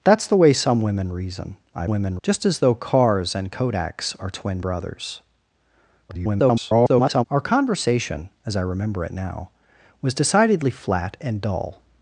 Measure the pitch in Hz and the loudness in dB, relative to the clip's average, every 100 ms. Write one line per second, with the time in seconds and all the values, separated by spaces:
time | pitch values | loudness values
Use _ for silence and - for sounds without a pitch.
0 | - 214 - 196 160 131 135 120 107 101 | 4 4 4 6 6 6 2 2 0 -2
1 | 92 90 92 92 90 95 _ - 110 104 | -4 -6 -8 -8 -12 -14 _ -6 -2 -2
2 | 98 92 - 202 202 165 135 117 - 135 | -2 -2 -2 0 -2 2 2 2 2 4
3 | 123 101 87 98 95 - 131 101 82 - | 4 2 -2 -4 -6 -4 -2 -2 -4 -6
4 | - - 113 - 104 92 90 87 85 - | -10 -8 -10 -6 -6 -4 -4 -4 -6 -10
5 | - - _ _ _ _ _ _ _ _ | -14 -16 _ _ _ _ _ _ _ _
6 | _ 87 92 101 135 117 - 113 120 123 | _ -6 -2 2 4 2 2 4 4 4
7 | 127 131 117 143 - 247 269 202 - 120 | 4 0 0 -2 2 0 2 0 0 0
8 | - 76 87 _ - 98 92 92 107 95 | -2 -8 -10 _ -6 -4 -2 -2 -4 -4
9 | 85 90 92 85 92 _ _ _ _ _ | -6 -6 -8 -8 -14 _ _ _ _ _
10 | 135 127 147 196 220 190 139 - - 92 | -4 0 2 4 4 2 0 -2 -2 -2
11 | 90 - 127 107 104 92 - - _ _ | -2 -6 -6 -4 -2 -4 -6 -12 _ _